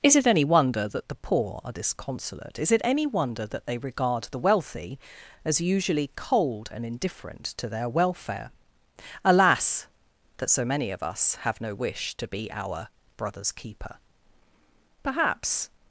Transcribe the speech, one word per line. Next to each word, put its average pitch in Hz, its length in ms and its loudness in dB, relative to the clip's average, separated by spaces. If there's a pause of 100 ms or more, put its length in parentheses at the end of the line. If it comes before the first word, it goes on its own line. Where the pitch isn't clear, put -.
Is 285 120 8
it 269 100 6
any 202 180 6
wonder 131 440 4
that - 220 -6
the 135 80 -8
poor 117 460 0
are 120 80 -8
disconsolate? - 840 -6
Is 156 140 0
it 226 120 4
any 285 220 2
wonder 135 400 0
that - 220 -8
they 120 100 -2
regard 123 540 -2
the 131 80 -6
wealthy 139 600 0 (460)
as 160 160 0
usually 175 540 2
cold 131 580 0
and 117 100 -6
indifferent 117 600 -6 (140)
to 113 120 -6
their 110 180 -4
welfare? 120 640 -2 (760)
Alas! 180 640 4 (500)
that 123 120 -4
so 123 160 2
many 131 240 0
of 92 140 -6
us - 400 -4
have - 180 -2
no 107 140 -4
wish - 400 -4
to 113 120 -6
be 107 240 -6
our 95 380 -6 (260)
"brother's 98 360 -4
keeper." - 460 -12 (1040)
Perhaps - 680 -2 (220)